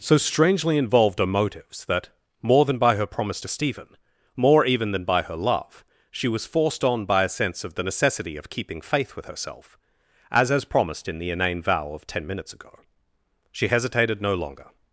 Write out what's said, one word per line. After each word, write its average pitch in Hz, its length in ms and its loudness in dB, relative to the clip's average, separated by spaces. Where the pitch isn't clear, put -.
So 156 140 6
strangely 160 600 2
involved 110 400 4
are 95 80 2
motives 98 580 -4
that, - 240 -2
more 131 240 4
than 131 140 -2
by 117 160 4
her 104 100 -2
promise 101 360 -4
to - 80 -10
Stephen, - 480 -6
more 139 280 6
even 113 280 2
than 95 100 -2
by 87 200 2
her 85 120 -8
love, 95 480 -2
she - 200 -4
was 110 160 -4
forced 156 400 -2
on 120 200 0
by 95 200 2
a 92 100 -6
sense 98 300 -4
of 85 100 -10
the 90 80 -4
necessity 90 540 -2
of - 120 -14
keeping - 320 -8
faith - 360 -4
with 80 80 -12
herself, - 520 -14
as 127 220 2
as 139 100 0
promised 90 460 -2
in 82 100 -8
the 87 120 -4
inane 87 300 -2
vow 78 320 -2
of 76 140 -14
ten 80 180 -6
minutes 92 280 -10
ago. - 260 -20
She - 160 -2
hesitated 117 540 0
no 101 140 0
longer. 73 320 -8